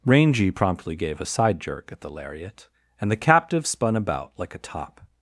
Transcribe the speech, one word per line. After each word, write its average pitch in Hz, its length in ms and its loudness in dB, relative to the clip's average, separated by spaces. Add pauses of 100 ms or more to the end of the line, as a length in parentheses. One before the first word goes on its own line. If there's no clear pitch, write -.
Rangy 127 460 6
promptly 90 480 -2
gave 78 240 -4
a 78 60 -8
side 107 340 2
jerk - 320 -10
at - 80 -18
the 73 100 -14
lariat 76 600 -14 (320)
and 104 100 0
the 107 60 2
captive 160 500 2
spun 113 300 0
about 82 420 -4
like 90 160 -8
a - 60 -16
top. - 420 -12 (200)